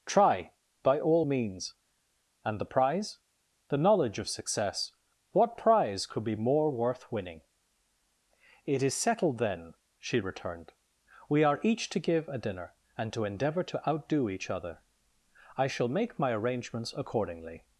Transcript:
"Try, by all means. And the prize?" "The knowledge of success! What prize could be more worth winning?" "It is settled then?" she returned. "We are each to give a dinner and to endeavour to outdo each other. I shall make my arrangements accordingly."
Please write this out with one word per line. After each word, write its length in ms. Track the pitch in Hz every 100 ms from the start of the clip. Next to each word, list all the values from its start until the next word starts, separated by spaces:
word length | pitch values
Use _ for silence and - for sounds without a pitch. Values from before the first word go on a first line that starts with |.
| -
"Try, 460 | - 190 98 82 _ _ _
by 180 | 135 143
all 260 | - 165
means. 520 | 147 135 110 92 - _ _ _ _ _ _ _
And 160 | 110 107
the 100 | -
prize?" 480 | 135 131 175 214 - _ _ _ _ _
"The 100 | 143
knowledge 420 | 175 208 127 110
of 100 | 101
success! 680 | - - - 101 - - _ _ _ _
What 240 | 175 226 -
prize 500 | 220 220 131 98 -
could 160 | 131
be 140 | 110 107
more 340 | 113 151 156
worth 420 | 123 120 127 -
winning?" 300 | 113 92 82 _ _ _ _ _ _ _ _ _ _ _ -
"It 200 | - 139
is 100 | 135
settled 460 | - 233 226 170 117
then?" 340 | 113 87 82 - _ _
she 220 | - 123
returned. 560 | 95 - 92 85 82 _ _ _ _ - -
"We 140 | 147
are 160 | 151 143
each 260 | 214 226 -
to 120 | 185
give 280 | 165 165 156
a 80 | 131
dinner 380 | 110 92 85 _ _ -
and 120 | 113
to 100 | 113
endeavour 380 | 104 101 139 165
to 260 | 175 - -
outdo 400 | 156 - 156 113
each 220 | 95 -
other. 320 | 95 85 82 _ _ _ _ _ _ - -
I 100 | 135
shall 220 | - 123
make 300 | 156 220 -
my 120 | 139
arrangements 640 | 113 117 127 - 117 113
accordingly." 720 | - - 117 90 85 82 82 _